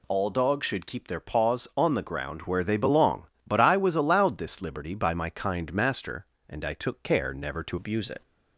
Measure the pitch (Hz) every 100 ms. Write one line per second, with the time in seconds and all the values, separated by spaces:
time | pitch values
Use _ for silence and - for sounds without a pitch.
0 | _ 98 101 98 127 143 - 101 - 123
1 | - 82 - 117 113 123 - - 160 120
2 | - 80 65 78 - 90 87 104 101 147
3 | 123 60 - _ - 107 127 196 190 160
4 | 147 185 190 85 82 - 87 69 76 101
5 | 95 85 82 - 101 90 78 92 127 131
6 | - 62 - _ - 76 73 - - -
7 | - 95 65 67 73 73 82 87 104 110
8 | 98 - _ _ _